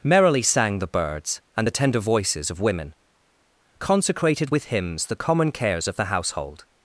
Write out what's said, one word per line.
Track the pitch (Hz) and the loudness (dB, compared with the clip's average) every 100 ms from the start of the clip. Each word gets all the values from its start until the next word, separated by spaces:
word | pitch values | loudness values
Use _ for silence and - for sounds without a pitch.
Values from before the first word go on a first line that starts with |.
Merrily | 139 185 185 139 | 4 6 6 4
sang | 113 135 110 101 | 2 2 2 0
the | 92 | -2
birds, | 90 78 76 - - _ - | -2 -2 -4 -8 -10 _ -2
and | 113 | -2
the | |
tender | - 139 120 | 0 0 0
voices | 104 113 98 78 73 | 0 0 0 -4 -6
of | 85 | 0
women | 107 90 76 - _ _ _ _ _ _ _ _ | 0 0 -6 -14 _ _ _ _ _ _ _ _
Consecrated | - 196 190 - 160 143 143 | 0 2 2 0 0 0 0
with | 147 - | -2 0
hymns | 107 90 80 - | -4 -2 -6 -6
the | 113 | -4
common | - 165 156 | 0 2 0
cares | - 113 85 90 | 0 -2 0 -4
of | 92 | -4
the | 95 | -2
household. | 95 - - 71 76 - _ | -2 -4 -6 -10 -12 -20 _